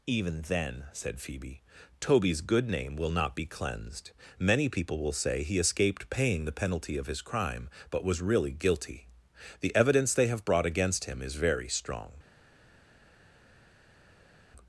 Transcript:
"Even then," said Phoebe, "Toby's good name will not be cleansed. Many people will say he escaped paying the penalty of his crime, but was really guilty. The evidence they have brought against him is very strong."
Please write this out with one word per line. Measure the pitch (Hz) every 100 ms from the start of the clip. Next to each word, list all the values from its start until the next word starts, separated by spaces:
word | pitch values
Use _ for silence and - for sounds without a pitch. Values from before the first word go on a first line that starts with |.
| -
"Even | 117 87 80
then," | 80 90 76 62 69
said | - 64 57
Phoebe, | - 67 64 67 _ - - _
"Toby's | - 135 95 78
good | - 113 127
name | 78 67
will | 73 80
not | 82 78
be | -
cleansed. | 78 - 71 55 55 - - - - -
Many | 92 120 143
people | 92 87 78
will | 73
say | 71 - 65
he | 76 95
escaped | 85 - 101 98 -
paying | 123 131 85
the | 78
penalty | - 95 85 - 71
of | 67
his | 69
crime, | - 117 85 60 62 - -
but | 85
was | 92 85
really | 90 113 73
guilty. | 67 92 82 - 64 - - _ - - -
The | 95
evidence | 107 123 139 131
they | - 120
have | 117
brought | 101 87
against | 85 82 92 95
him | - 64
is | 65
very | 71 82 65 62
strong." | - - 60 50 - - - - - - - - - - - - - - - - - _ - - - - - - -